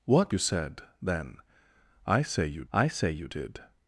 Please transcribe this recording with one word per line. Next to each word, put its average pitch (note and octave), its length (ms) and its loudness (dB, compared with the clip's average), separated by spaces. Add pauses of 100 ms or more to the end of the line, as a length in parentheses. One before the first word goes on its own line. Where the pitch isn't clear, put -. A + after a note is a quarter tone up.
"What E3+ 280 6
you F#2+ 60 2
said, D#2+ 440 -2 (180)
then? D#2+ 380 -4 (680)
I B2 160 4
say F2 240 0
you D2 260 -8
I B2+ 160 4
say - 220 0
you D#2 180 -6
did. - 340 -10 (260)